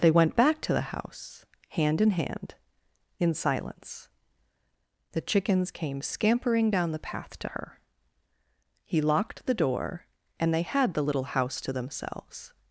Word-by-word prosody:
They 165 - +8
went 165 0 +5
back 305 +6 +5
to - - 0
the - - +2
house, - - -9 0.2
hand 155 0 +1
in 215 - +7
hand, 175 -7 -3 0.6
in 170 -2 +2
silence. 140 -3 -3 1.0
The 165 - -2
chickens 190 -1 +2
came 140 -6 -5
scampering 230 - +2
down 175 -5 +1
the 155 - -4
path - - -9
to - - -5
her. - - -9 1.0
He 160 - +1
locked 155 +8 0
the 255 - +3
door, 170 - -1 0.4
and 165 0 +2
they 160 - +2
had 255 +3 +1
the 150 - 0
little 140 -2 0
house 130 -1 -1
to 135 - -4
themselves. 130 +2 -7
165 Hz, 150 wpm, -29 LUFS, 150-210 Hz, 1.0 s, They